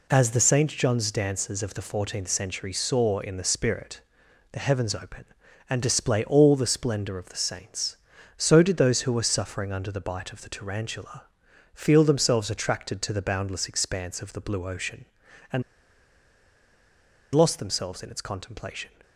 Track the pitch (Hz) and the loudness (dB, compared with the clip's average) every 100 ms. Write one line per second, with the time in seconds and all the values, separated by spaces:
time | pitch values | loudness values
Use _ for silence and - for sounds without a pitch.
0 | _ 135 117 120 - 143 151 - 135 120 | _ 4 4 4 4 4 2 2 0 2
1 | 107 107 98 98 - 98 101 - - 107 | 0 -2 -4 -4 -6 -6 -6 -8 -6 -4
2 | 101 107 92 - 95 - 98 87 - 131 | -4 -4 -4 -4 -4 -6 -6 -6 -2 2
3 | 117 98 101 92 90 - 120 98 - - | 2 0 -4 -6 -4 0 0 -2 -8 -18
4 | _ _ _ _ _ - 131 127 113 - | _ _ _ _ _ -6 0 0 0 -4
5 | - - - _ _ - _ 127 113 - | -10 -18 -20 _ _ -20 _ -2 0 0
6 | - 107 - 143 147 143 120 - 131 107 | 2 0 4 8 8 8 0 -2 -2 -4
7 | 101 92 - - - 90 - - - - | -4 -8 -10 -6 -6 -6 -14 -8 -8 -8
8 | _ - - - - 160 175 170 127 120 | _ -20 -20 -6 6 8 8 4 4 2
9 | - 117 110 - 104 - 98 95 95 98 | 0 -2 0 -2 -4 -8 -6 -6 -6 -6
10 | 90 90 - - - - 98 104 110 - | -6 -8 -10 -16 -14 -12 -8 -8 -8 -10
11 | - - _ _ _ _ _ - - 151 | -14 -18 _ _ _ _ _ -4 6 6
12 | 156 139 - 117 101 107 - 113 - 101 | 6 4 2 2 0 -4 -2 -2 -4 -8
13 | - 104 95 95 98 90 - - - 98 | -4 -2 -2 -2 -4 -6 -6 -4 -4 -4
14 | 90 - 101 104 104 101 90 90 - - | -6 -10 -10 -10 -6 -6 -6 -8 -8 -10
15 | 123 _ _ - - 127 - _ _ _ | -20 _ _ -20 -6 -6 -6 _ _ _
16 | _ _ _ _ _ _ _ _ _ _ | _ _ _ _ _ _ _ _ _ _
17 | _ _ _ 143 165 - 101 - 92 92 | _ _ _ 4 4 2 -6 -4 -6 -10
18 | 113 - - 98 - 107 98 - - _ | -12 -12 -8 -8 -8 -12 -12 -10 -14 _
19 | _ | _